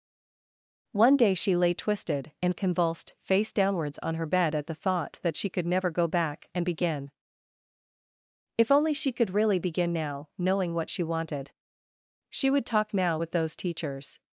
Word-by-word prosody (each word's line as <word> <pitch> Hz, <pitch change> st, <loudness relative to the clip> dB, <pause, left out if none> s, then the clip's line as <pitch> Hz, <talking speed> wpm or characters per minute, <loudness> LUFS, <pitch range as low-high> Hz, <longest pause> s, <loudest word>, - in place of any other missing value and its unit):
One 235 Hz, +7 st, +6 dB
day 220 Hz, -7 st, +4 dB
she 185 Hz, 0 st, +3 dB
lay 175 Hz, 0 st, +3 dB
twisted 155 Hz, -9 st, -2 dB
and 180 Hz, 0 st, 0 dB
convulsed, 175 Hz, -4 st, -1 dB
face 205 Hz, +3 st, +1 dB
downwards 185 Hz, -8 st, 0 dB
on 165 Hz, -, -2 dB
her 165 Hz, 0 st, -3 dB
bed 170 Hz, -2 st, +2 dB
at 150 Hz, -1 st, -2 dB
the 165 Hz, -, -5 dB
thought 180 Hz, 0 st, -2 dB
that 170 Hz, -4 st, -1 dB
she 200 Hz, -, +2 dB
could 180 Hz, -2 st, -3 dB
never 180 Hz, 0 st, +1 dB
go 170 Hz, +1 st, +1 dB
back 165 Hz, -3 st, -2 dB
and 175 Hz, -1 st, 0 dB
begin. 160 Hz, -5 st, -2 dB, 1.5 s
If 230 Hz, +3 st, +3 dB
only 295 Hz, +2 st, +5 dB
she 280 Hz, -3 st, +2 dB
could 235 Hz, -5 st, 0 dB
really 205 Hz, -1 st, +3 dB
begin 175 Hz, 0 st, -1 dB
now, 150 Hz, -3 st, -4 dB
knowing 185 Hz, -1 st, +1 dB
what 165 Hz, -1 st, -2 dB
she 175 Hz, -, +1 dB
wanted... 160 Hz, -4 st, -4 dB, 0.8 s
She 270 Hz, -1 st, +2 dB
would 275 Hz, -3 st, +1 dB
talk 215 Hz, -1 st, +1 dB
now 180 Hz, -5 st, +1 dB
with 165 Hz, 0 st, -4 dB
those 160 Hz, -2 st, 0 dB
teachers... 155 Hz, -6 st, -5 dB
175 Hz, 170 wpm, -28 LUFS, 165-195 Hz, 1.5 s, One